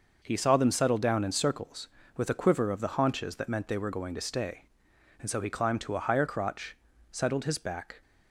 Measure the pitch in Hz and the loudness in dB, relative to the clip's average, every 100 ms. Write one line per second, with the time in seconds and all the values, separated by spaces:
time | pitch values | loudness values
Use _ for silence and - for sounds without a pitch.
0 | _ _ - 110 135 135 127 - 131 117 | _ _ -4 0 6 6 6 4 2 4
1 | 117 113 98 - 147 - - - - - | 2 2 0 0 0 -2 -10 -12 -16 -20
2 | - - - 117 185 151 107 101 110 - | -14 -4 -2 2 4 4 2 0 -2 2
3 | 135 - 95 - - 110 - 104 104 98 | 2 2 -8 -6 -4 -4 -2 -4 -2 -4
4 | 90 85 - 127 98 - _ _ _ _ | -6 -6 -4 -4 -4 -8 _ _ _ _
5 | _ - 101 113 104 - 113 113 - 98 | _ -12 -6 -4 -4 0 0 0 -2 -2
6 | - 123 147 - 101 - - - _ _ | 2 2 2 -2 -4 -6 -16 -16 _ _
7 | - - 127 135 143 147 - 87 - - | -16 -4 -2 0 -2 -6 -6 -8 -10 -20
8 | _ _ _ | _ _ _